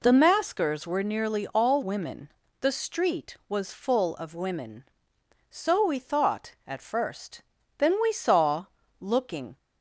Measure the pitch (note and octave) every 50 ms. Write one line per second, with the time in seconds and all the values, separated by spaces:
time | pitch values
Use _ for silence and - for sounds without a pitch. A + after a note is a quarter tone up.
0 | - A#3+ B3+ C4 D4+ E4+ F#4+ G#4+ G4 - - - F3 D3 D3+ D3+ - E3+ F3 F#3+
1 | G3 G#3 G#3+ A3 A3 A3 G#3+ G#3 G#3 - - A3 A#3 B3 C#4 C#4+ B3 F#3 G3+ G#3+
2 | F3 C3+ - - C#3 - _ _ _ _ _ _ - C4+ C4+ - - - - E4
3 | F4+ F#4 B3 D3+ - - - _ _ _ G3+ G#3 F#3+ - - - - - B3+ A3+
4 | F#3+ E3 - - D#3+ D#3 E3 E3+ F#3 F#3+ F#3 D#3+ B2 A2 A2 A#2 - _ _ _
5 | _ _ _ _ _ _ _ _ _ _ - - - D#4+ E4+ G4+ A4 F4+ C#4+ B3+
6 | - - D4 D4 D4 - A2+ G#2 - - - _ _ - C3+ C3 - - - -
7 | A3 - - - - - - - _ _ _ _ _ _ _ - C#4+ D#4+ F#4 G#4
8 | A4+ A4+ G#4+ - - - G3+ E3+ D#3 D3 D3 D#3+ F#3+ _ _ _ _ _ _ _
9 | F#3 G3 A3+ C4 B3+ - F#3 D3 B2+ G2+ C3 _ _ _ _ _